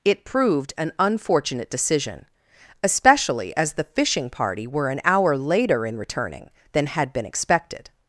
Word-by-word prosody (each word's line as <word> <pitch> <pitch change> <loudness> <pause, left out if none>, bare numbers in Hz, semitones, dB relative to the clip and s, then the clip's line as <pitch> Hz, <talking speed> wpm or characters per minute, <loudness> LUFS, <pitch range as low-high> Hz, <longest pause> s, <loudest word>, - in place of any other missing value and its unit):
It 200 -1 +2
proved 215 - 0
an 160 0 -4
unfortunate 185 - 0
decision, 140 +3 -1 0.6
especially 265 +8 +4
as 155 -1 0
the 155 - -3
fishing 155 - 0
party 110 -3 -4
were 140 +2 -2
an 135 +2 -5
hour 180 -4 +4
later 150 - +1
in 115 +1 -6
returning 105 - -7 0.2
than 150 -1 +1
had 145 -3 -2
been 130 - -5
expected. - - -1
155 Hz, 150 wpm, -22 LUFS, 135-195 Hz, 0.6 s, especially